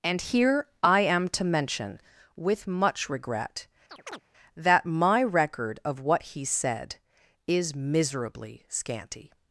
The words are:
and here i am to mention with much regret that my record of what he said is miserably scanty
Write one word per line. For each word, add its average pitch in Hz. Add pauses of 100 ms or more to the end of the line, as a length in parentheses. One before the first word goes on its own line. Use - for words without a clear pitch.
and 180
here 262 (140)
i 185
am 180
to -
mention 143 (360)
with 190
much 190
regret 123 (880)
that 170
my 180
record 151
of 139
what 143
he 139
said - (500)
is 170
miserably 135
scanty - (180)